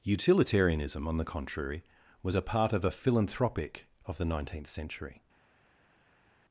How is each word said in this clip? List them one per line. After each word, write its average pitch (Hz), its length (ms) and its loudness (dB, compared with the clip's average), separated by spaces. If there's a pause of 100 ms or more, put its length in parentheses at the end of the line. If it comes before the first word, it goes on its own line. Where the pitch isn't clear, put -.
Utilitarianism 92 1040 2
on 80 100 0
the 80 80 0
contrary 73 580 -6 (400)
was 92 120 0
a 98 60 4
part 110 320 0
of 101 140 2
a 87 60 4
philanthropic 110 920 0 (200)
of 82 100 -8
the 90 80 -2
nineteenth 76 420 -4
century. - 560 -10 (1300)